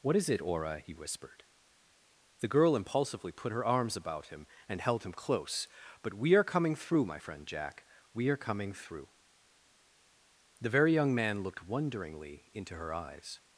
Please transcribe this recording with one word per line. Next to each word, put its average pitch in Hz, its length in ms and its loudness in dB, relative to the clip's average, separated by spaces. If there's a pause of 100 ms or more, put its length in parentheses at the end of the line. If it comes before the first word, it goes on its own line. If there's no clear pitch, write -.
"What 143 140 2
is 185 140 2
it, 110 120 2
Aura?" 80 380 -2
he 78 160 -14
whispered. - 480 -10 (960)
The 120 80 -2
girl 151 280 6
impulsively 107 560 0
put - 200 -6
her 113 120 -2
arms 117 320 2
about 80 320 -6
him 76 200 -14 (200)
and 92 140 -4
held 120 220 2
him 90 100 -8
close. - 540 -2 (340)
"But 113 140 -6
we 143 180 4
are 202 100 8
coming 165 320 2
through, 143 300 2
my 78 140 -6
friend 76 280 -10
Jack. 76 400 -6 (280)
We 120 160 0
are 143 80 2
coming 101 360 -4
through." 76 360 -12 (1500)
The 117 80 -2
Very 147 240 6
Young 147 200 4
Man 107 300 2
looked 92 240 -6
wonderingly 90 880 -6
into 92 240 -8
her 82 160 -6
eyes. 73 480 -10 (160)